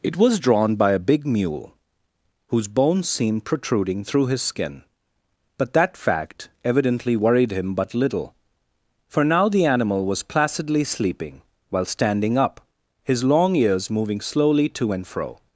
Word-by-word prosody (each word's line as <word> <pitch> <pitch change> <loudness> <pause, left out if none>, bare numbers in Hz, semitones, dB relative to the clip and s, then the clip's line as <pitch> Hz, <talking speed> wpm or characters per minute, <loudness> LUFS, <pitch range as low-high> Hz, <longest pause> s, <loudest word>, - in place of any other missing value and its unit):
It 175 - -3
was 225 +1 +5
drawn 110 - +3
by 100 -2 +3
a 95 - +1
big 145 - +1
mule, 100 - -3 0.7
whose 115 -3 -1
bones 155 - +1
seemed 110 -3 0
protruding 100 -10 -2
through 140 +5 +1
his 130 -1 -1
skin, 70 -2 -3 0.8
but - - -2
that - - +3
fact - - -4
evidently 120 -1 +1
worried 115 +2 +3
him 95 0 -4
but 95 0 -3
little, 130 +3 -2 0.8
for 150 - +1
now 170 +7 +4
the 200 -5 +3
animal 110 -9 +1
was 95 -1 -2
placidly 150 0 0
sleeping, 80 - -4 0.3
while 95 -1 -2
standing 105 +3 0
up, 135 - 0 0.4
his 130 -2 0
long 165 +8 +4
ears 100 - +1
moving 110 -1 -3
slowly 150 +3 +2
to 120 -9 -3
and 95 -1 -5
fro. - - -8
120 Hz, 155 wpm, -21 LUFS, 100-150 Hz, 0.8 s, was